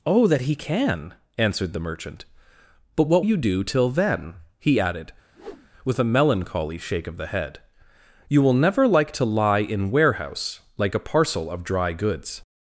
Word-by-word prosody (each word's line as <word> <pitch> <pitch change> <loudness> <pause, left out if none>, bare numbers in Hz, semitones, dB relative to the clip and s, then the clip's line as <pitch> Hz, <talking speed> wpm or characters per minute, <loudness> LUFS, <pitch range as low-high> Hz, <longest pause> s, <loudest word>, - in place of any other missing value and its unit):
"Oh, 235 +1 +5
that 150 -9 +3
he 150 +4 -1
can!" 215 - -2 0.2
answered 100 -6 0
the - - -5
merchant; 80 0 -9 0.7
"but 155 -1 +3
what 175 +3 +4
you 215 -1 +2
do 95 - 0
till 125 +4 +1
then?" 130 - -1 0.2
he 145 +3 +2
added, 90 -4 -3 0.7
with 130 0 -2
a 120 -1 +1
melancholy 90 - +1
shake - - -5
of - - -13
the - - -7
head; - - -5 0.7
"you 145 -1 +5
will 135 -1 +5
never 190 - +4
like 155 -7 +3
to 130 - 0
lie 105 -2 +2
in 100 -2 -3
warehouse - - +1 0.2
like - - -1
a - - -3
parcel 80 - 0
of 90 0 -9
dry 90 -2 -1
goods." 105 +5 -5
115 Hz, 170 wpm, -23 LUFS, 95-150 Hz, 0.7 s, Oh